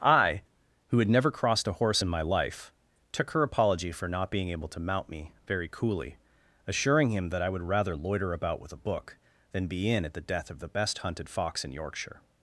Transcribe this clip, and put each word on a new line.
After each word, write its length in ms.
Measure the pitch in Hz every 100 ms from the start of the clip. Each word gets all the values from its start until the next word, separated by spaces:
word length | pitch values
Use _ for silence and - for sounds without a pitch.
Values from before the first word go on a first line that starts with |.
I, 400 | 139 151 92 80 - _ _ _ _
who 120 | 120
had 100 | 107
never 220 | 120 147
crossed 360 | - 120 110 -
a 60 |
horse 300 | 92 113 104
in 60 | 92
my 140 | 85
life, 520 | 80 92 65 - - _ _ _ _
took 200 | - 147
her 120 | 160
apology 480 | 143 - 107 87 87
for 160 | 82 87
not 240 | 90 95
being 180 | 101 90
able 180 | 85 78
to 100 | 85
mount 300 | 85 95 -
me 240 | 80 78 _
very 220 | - 95 82
coolly, 500 | - 117 95 64 - _ _ _ _ -
assuring 440 | - 139 151 135
him 180 | 104 87
that 120 | 90
I 80 | 90
would 140 | 92
rather 320 | 87 101 95
loiter 380 | 78 87 101 95
about 280 | 82 85 82
with 100 | 82
a 60 | -
book 400 | 107 87 - - _ _ _
than 160 | 95 90
be 240 | 90 104
in 140 | 113
at 80 | 78
the 80 | 85
death 280 | 80 87 -
of 100 | 71
the 80 | 82
best 320 | 101 104 -
hunted 300 | 95 85 78
fox 360 | - 85 -
in 60 | 71
Yorkshire. 500 | 69 78 - - - _ _